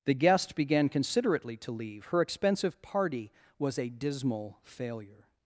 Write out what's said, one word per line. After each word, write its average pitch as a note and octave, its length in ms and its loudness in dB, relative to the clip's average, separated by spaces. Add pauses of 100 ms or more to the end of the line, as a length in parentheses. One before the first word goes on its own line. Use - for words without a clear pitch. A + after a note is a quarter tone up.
The C#3 80 4
guest E3+ 420 4
began D3 340 2
considerately C#3+ 680 0
to - 140 -10
leave. A2 340 -8
Her F3 160 2
expensive F#3+ 600 0
party D3 500 -2 (280)
was C#3 180 -2
a B2 120 -4
dismal A#2+ 720 -4
failure. A2+ 640 -10 (180)